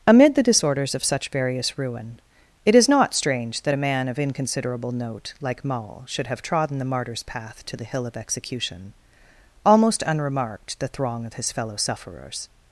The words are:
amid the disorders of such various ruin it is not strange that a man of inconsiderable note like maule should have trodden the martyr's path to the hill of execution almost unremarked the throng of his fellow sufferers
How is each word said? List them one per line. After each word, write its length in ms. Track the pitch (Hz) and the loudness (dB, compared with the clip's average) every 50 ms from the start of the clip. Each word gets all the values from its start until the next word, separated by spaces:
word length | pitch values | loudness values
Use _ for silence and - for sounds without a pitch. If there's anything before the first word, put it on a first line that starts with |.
| _ | _
amid 280 | 220 220 240 277 311 277 | 10 10 10 10 10 8
the 80 | 294 240 | 4 4
disorders 520 | 247 220 - - 151 139 139 139 135 - | 4 4 4 2 2 0 0 -2 -2 -4
of 80 | 135 - | -4 -2
such 260 | - 143 135 - - | -2 -2 -2 -4 -4
various 480 | - 139 127 127 127 127 120 - - | -4 -2 -2 -2 -2 -4 -6 -6 -6
ruin 420 | - 135 127 120 117 110 113 117 - _ _ _ _ _ _ _ _ _ | -4 -6 -6 -6 -8 -10 -12 -14 -16 _ _ _ _ _ _ _ _ _
it 100 | 220 214 | 6 6
is 140 | 247 233 - | 8 8 8
not 240 | 285 277 226 - - | 4 4 4 2 0
strange 480 | - - 156 131 123 117 113 113 - - | -2 -2 0 -2 -2 -4 -6 -8 -4 -2
that 120 | 147 | -2
a 60 | 143 | -2
man 300 | 139 143 139 135 131 131 | 0 0 0 0 0 -2
of 120 | 131 120 147 | -2 -2 -2
inconsiderable 720 | 147 139 131 - 135 120 - 139 127 127 123 120 120 123 | -2 -2 -2 -4 -4 -4 -4 -4 -4 -4 -6 -6 -6 -6
note 420 | 123 120 120 117 113 - _ - - _ | -4 -4 -6 -6 -8 -10 _ -14 -14 _
like 220 | 147 127 123 - - | -6 -6 -6 -4 -4
maule 400 | 139 131 117 110 101 - - 131 | -4 -4 -4 -6 -10 -14 -16 -14
should 200 | - - - 135 | -10 -8 -6 -4
have 140 | 117 127 - | -6 -6 -8
trodden 360 | - - 175 160 156 143 143 | -4 -2 0 0 0 -2 -2
the 80 | 135 127 | -4 -4
martyr's 380 | 131 131 127 123 117 117 - - | -2 -2 -4 -4 -6 -8 -10 -10
path 400 | - - 120 110 110 113 - - | -10 -10 -10 -10 -12 -18 -16 -12
to 100 | - - | -12 -10
the 80 | 120 117 | -10 -10
hill 220 | - - 131 123 | -6 -6 -6 -6
of 100 | 120 - | -6 -8
execution 800 | - 107 - - 123 - - 131 120 - - 98 87 95 98 - _ _ _ _ _ - _ _ _ _ _ _ _ _ | -10 -8 -6 -8 -8 -6 -8 -8 -6 -6 -8 -8 -12 -16 -16 -18 _ _ _ _ _ -20 _ _ _ _ _ _ _ _
almost 340 | 208 214 220 220 226 214 - - | 6 8 8 8 4 2 0 -2
unremarked 760 | - 156 151 147 143 135 139 123 110 104 - - - - _ | -2 -2 -2 -2 -2 -2 -2 -4 -4 -6 -14 -12 -14 -8 _
the 80 | 143 | -8
throng 380 | 131 - - 139 120 117 117 117 | -8 -4 -4 -4 -2 -2 -4 -8
of 80 | 113 - | -8 -8
his 180 | - 120 - | -6 -8 -6
fellow 240 | - - 117 110 107 | -4 -4 -6 -6 -4
sufferers 720 | 104 - - 113 - - - 85 64 67 - - - - _ _ _ _ _ | -4 -4 -4 -4 -6 -10 -16 -16 -14 -14 -12 -12 -12 -12 _ _ _ _ _